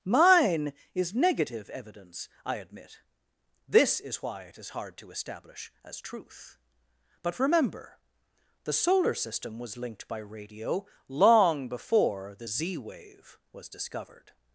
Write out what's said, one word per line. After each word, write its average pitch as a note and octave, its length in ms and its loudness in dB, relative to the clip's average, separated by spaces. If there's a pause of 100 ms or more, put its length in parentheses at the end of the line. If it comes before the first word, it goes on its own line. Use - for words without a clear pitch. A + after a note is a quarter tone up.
"Mine A3 680 4 (220)
is F3+ 180 0
negative F#3+ 560 0
evidence, G#2 580 -12 (180)
I B2+ 100 -2
admit. G2 460 -14 (680)
This G3 320 4
is C3+ 240 -8
why G2+ 200 -6
it F2 140 -16
is G#2+ 120 -14
hard G2+ 280 -8
to F#2+ 140 -16
establish E2+ 600 -12 (120)
as - 180 -14
truth. - 580 -14 (640)
But E3+ 180 -4
remember, C#4 580 0 (640)
the D3 100 -4
solar E4+ 400 2
system A2+ 440 -6
was A#2+ 180 -8
linked A#2+ 320 -10
by A2 120 -6
radio G#2+ 680 -6 (220)
long E3 600 6
before A2 680 0
the A2+ 120 -10
Z D#3+ 320 -4
wave G2+ 600 -14 (140)
was - 160 -14
discovered." - 640 -12 (240)